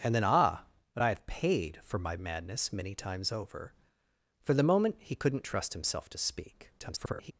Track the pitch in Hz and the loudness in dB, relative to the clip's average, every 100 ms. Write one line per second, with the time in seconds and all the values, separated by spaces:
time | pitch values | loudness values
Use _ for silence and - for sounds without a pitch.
0 | 120 117 101 160 120 87 - _ _ - | 4 4 6 6 4 2 -12 _ _ 0
1 | 120 98 - - 170 160 80 - - 110 | 0 0 -6 -2 0 0 -2 -8 -6 -4
2 | 87 85 90 82 85 110 - 98 95 101 | -2 -4 -6 -6 -6 -4 -2 -2 -6 -8
3 | 98 92 95 113 101 - - _ _ _ | -6 -4 -2 -4 -6 -10 -12 _ _ _
4 | _ _ _ _ - 139 147 190 214 - | _ _ _ _ 2 4 6 6 4 -2
5 | - 135 143 135 - 101 - 90 - 82 | -10 0 0 0 -2 -2 -2 -2 -2 -4
6 | - - - - 87 _ - _ - - | -6 -4 -4 -4 -12 _ -20 _ -10 -8
7 | - - - | -6 -6 -8